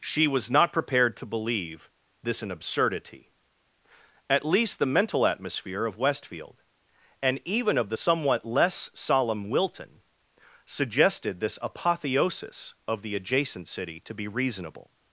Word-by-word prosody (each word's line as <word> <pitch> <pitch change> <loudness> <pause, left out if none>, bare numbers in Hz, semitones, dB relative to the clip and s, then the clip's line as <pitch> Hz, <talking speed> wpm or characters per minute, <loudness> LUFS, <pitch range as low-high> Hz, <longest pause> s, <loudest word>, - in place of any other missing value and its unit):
She 155 0 +3
was 130 -5 -1
not 170 +7 +5
prepared 125 -7 +3
to - - -8
believe 110 -7 -4 0.3
this - - -1
an - - -6
absurdity. - - -2 1.0
At 140 +2 +3
least 200 +8 +3
the - - +3
mental 200 +11 +3
atmosphere 95 +4 -3
of 110 -3 -5
Westfield 140 +3 -3 0.6
and 135 0 +2
even 215 +5 +1
of 110 - +1
the 110 - -2
somewhat 160 0 +2
less 135 +10 +1
solemn 110 -6 0
Wilton 190 +7 -2 0.6
suggested 90 - +2
this 110 - -2
apotheosis 155 +4 -1
of 110 -2 -3
the 105 -2 -6
adjacent 100 - 0
city 85 -3 -7
to 110 - -12
be 105 0 -6
reasonable. 105 -8 -4
125 Hz, 135 wpm, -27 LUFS, 105-150 Hz, 1.0 s, not